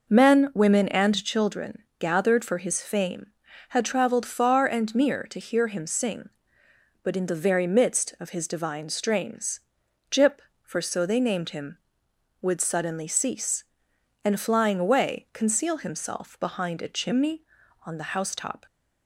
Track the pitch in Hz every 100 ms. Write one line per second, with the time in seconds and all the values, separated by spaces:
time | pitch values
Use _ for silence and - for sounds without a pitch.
0 | _ 214 269 277 277 202 208 202 196 185
1 | 202 208 - 226 208 - - - _ _
2 | 170 180 214 233 - 175 196 - - 208
3 | 185 - - _ _ - - 254 226 262
4 | 254 247 233 - 240 262 269 233 214 226
5 | 277 123 - 180 - 226 233 202 160 -
6 | 240 - 202 _ _ _ _ _ _ _
7 | 180 180 180 165 190 185 175 208 233 -
8 | - - - 180 156 165 165 151 160 -
9 | - 208 160 - - - _ _ _ _
10 | _ - 277 - _ _ _ 175 170 180
11 | 175 233 247 185 165 156 143 165 _ _
12 | _ _ _ _ 185 175 - 175 165 160
13 | 156 - 262 - - - _ _ _ _
14 | _ _ 208 202 - 226 220 190 180 262
15 | 196 - _ - 220 - 330 311 - 156
16 | - - - - 180 - 175 165 - -
17 | - 254 294 320 _ _ _ _ - 165
18 | - 190 190 - - - _ _ _ _